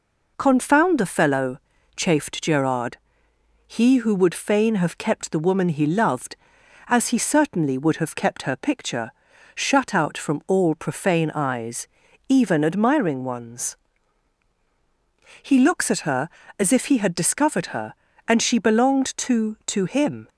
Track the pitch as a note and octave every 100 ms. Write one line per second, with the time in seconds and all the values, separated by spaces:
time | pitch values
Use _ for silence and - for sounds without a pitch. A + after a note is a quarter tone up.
0 | _ _ _ - C#4 B3+ - C#4+ F4+ D#4
1 | F#3 - D#3 C3+ C3 B2+ _ _ _ -
2 | - D3+ - - - D3 C3+ B2+ A#2+ -
3 | _ _ _ _ _ _ _ - A#3+ C4
4 | A3 G3 F3+ - - G#3 A3+ G#3+ F3 -
5 | - G3+ - E3 E3 F#3+ F3+ D3 D3 F#3+
6 | G#3 B2+ - - _ _ _ - - A#3+
7 | - A#3 - D4 D4 F3+ D3 C3 D#3 D3
8 | D#3 - F#3 - - C3 - C#4+ - B2+
9 | A2+ _ _ _ - - - C#4 - F#3+
10 | D3 - - D3 - F#3+ F3 D3+ - -
11 | G3 E3+ D#3 D3+ C#3 B2 A2+ A#2+ - _
12 | _ _ _ C4+ A3+ D#3+ D3+ F#3+ A3+ D4+
13 | F#3 C3 B2+ B2 A#2 A#2+ - - _ _
14 | _ _ _ _ _ _ _ _ _ _
15 | _ _ _ - - C4+ C#4 F4+ - G#3+
16 | D#3+ B2+ D#3 - - - F#3+ B3+ - C4
17 | G3 E3+ E3 - D4+ F#3+ - A#2+ A2 -
18 | _ _ - A3+ - A#3+ A3+ A3 B3+ C4+
19 | C4 - - A#3 A3 G#3+ - G#3 F#3 C4+
20 | D4 A#2 G#2+